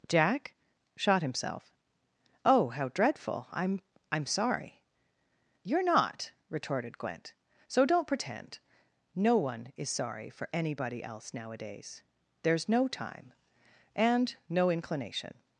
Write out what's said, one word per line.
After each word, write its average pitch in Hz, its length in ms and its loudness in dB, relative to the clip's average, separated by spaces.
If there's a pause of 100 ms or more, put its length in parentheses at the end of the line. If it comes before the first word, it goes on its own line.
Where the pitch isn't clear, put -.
Jack?... 170 460 2 (420)
Shot 190 260 2
himself?... - 500 -6 (720)
Oh, 233 260 6
how 131 200 -4
dreadful! 202 600 0
I'm 185 300 -2 (300)
I'm 156 140 2
sorry!" - 560 -2 (840)
"You're 311 200 0
not!" 320 480 0 (180)
retorted 127 480 -4
Gwent - 360 -8 (340)
"So 262 180 4
don't 320 220 2
pretend. - 520 -6 (560)
No 220 220 4
one 123 380 -2
is 147 140 -6
sorry 113 400 -4
for - 240 -10
anybody 143 500 -2
else 113 300 -12
nowadays. 113 720 -10 (400)
There's 165 260 2
no 247 200 4
time. - 440 -10 (640)
And 240 420 2 (120)
no 180 220 4
inclination. 160 640 -4 (260)